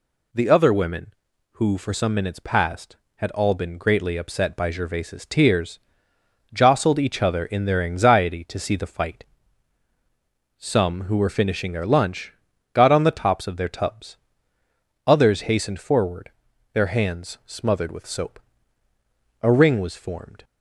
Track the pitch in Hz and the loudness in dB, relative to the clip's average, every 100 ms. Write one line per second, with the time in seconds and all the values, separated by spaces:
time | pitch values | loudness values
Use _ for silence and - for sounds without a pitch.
0 | _ _ _ 113 117 165 156 101 85 85 | _ _ _ -2 4 4 4 2 -2 -6
1 | - _ _ _ _ _ 107 98 - 101 | -12 _ _ _ _ _ -2 -2 -4 -4
2 | 113 107 95 - - 113 82 90 - _ | -2 0 -4 -8 -2 0 0 -4 -18 _
3 | _ _ 104 - 104 95 87 85 107 104 | _ _ -8 0 0 0 -4 -4 0 0
4 | 90 85 82 - 90 - 87 87 85 85 | -2 -6 -8 -4 -4 -2 -6 -4 -6 -6
5 | 80 - - 151 139 90 82 - _ _ | -8 -14 -6 2 4 2 -4 -16 _ _
6 | _ _ _ _ _ 110 127 135 160 147 | _ _ _ _ _ 4 4 6 2 0
7 | 139 - 95 87 85 101 98 92 87 90 | -2 0 -2 -2 -4 -4 -2 -2 -2 2
8 | 120 113 87 85 85 92 - 101 90 - | 4 4 2 -6 -12 -12 -4 -4 -4 -6
9 | 82 - - _ _ _ _ _ _ _ | -8 -8 -20 _ _ _ _ _ _ _
10 | _ _ _ _ _ _ - 117 90 90 | _ _ _ _ _ _ -2 0 0 -4
11 | 95 104 98 - 98 90 92 85 87 147 | -4 -2 0 0 -2 -2 -8 -8 0 2
12 | 95 - - _ _ _ _ - 127 151 | 0 -6 -16 _ _ _ _ 4 6 6
13 | 156 - 101 92 - 90 87 - 98 - | 2 0 -2 -2 -4 -6 -6 -4 -6 -6
14 | - - _ _ _ _ _ _ _ _ | -20 -20 _ _ _ _ _ _ _ _
15 | - 151 117 98 - 110 - 98 - 139 | 2 6 6 4 -2 -2 -2 -10 -2 0
16 | 92 87 - _ _ _ _ 110 98 117 | 0 -6 -16 _ _ _ _ -2 0 0
17 | 98 87 87 - _ - 113 95 82 - | -2 -4 -12 -18 _ -6 -2 -2 -4 -8
18 | - - 85 - _ _ _ _ _ _ | -12 -8 -8 -10 _ _ _ _ _ _
19 | _ _ _ _ 113 123 156 117 87 - | _ _ _ _ 2 6 6 4 -4 -8
20 | - 85 - - _ _ | -10 -12 -14 -20 _ _